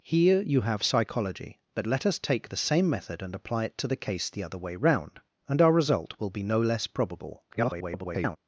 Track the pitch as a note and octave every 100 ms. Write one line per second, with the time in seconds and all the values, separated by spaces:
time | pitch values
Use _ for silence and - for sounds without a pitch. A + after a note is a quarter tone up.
0 | - E3 F3 F#3+ G3+ C3+ G#2+ G#2+ - B2
1 | A2+ B2 F#2+ F2 - - _ - G2+ C3
2 | G#3 - - B2 - - - D#3 F#3 A2+
3 | - E2+ F#2 F#2+ - A2+ A2+ - A#2 C3
4 | - F#2 - G2+ E2+ F2+ F2+ F2+ D3 B2
5 | D2 - _ _ - D3 E3 E3 D3+ G#2
6 | - - G#2 G2+ G2+ A2 A2+ A2+ - -
7 | G#2 F2 D#2 - _ - A#2 F2 F2+ F2
8 | F2+ E2+ A2 -